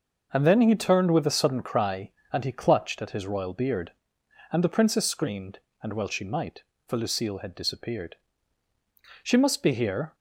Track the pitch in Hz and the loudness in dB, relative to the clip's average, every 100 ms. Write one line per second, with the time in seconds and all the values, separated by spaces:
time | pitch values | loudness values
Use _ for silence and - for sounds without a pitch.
0 | _ _ _ 135 147 214 226 220 - 185 | _ _ _ 2 4 6 6 4 4 4
1 | 185 165 147 - 151 127 - 120 104 95 | 6 2 2 0 0 0 -2 0 0 -4
2 | 101 _ _ 139 131 - - 135 - - | -10 _ _ -4 -4 -2 2 2 2 -8
3 | 117 110 95 101 92 92 131 104 85 _ | -8 -6 -6 -6 -6 -4 -2 -2 -6 _
4 | _ _ _ _ - 170 175 - 220 226 | _ _ _ _ -4 0 0 2 2 2
5 | - - 139 101 95 - _ _ 110 101 | -2 -4 -4 -6 -10 -16 _ _ -8 -6
6 | 98 - 95 117 98 - _ _ _ 120 | -6 -6 -6 -6 -6 -12 _ _ _ -6
7 | 110 - 110 98 98 - - - - 117 | -4 -4 -4 -6 -10 -8 -8 -8 -8 -8
8 | 85 - _ _ _ _ _ _ _ _ | -8 -14 _ _ _ _ _ _ _ _
9 | _ - - 240 277 - 160 117 110 95 | _ -14 2 4 4 2 0 0 -2 -2
10 | 156 _ | -6 _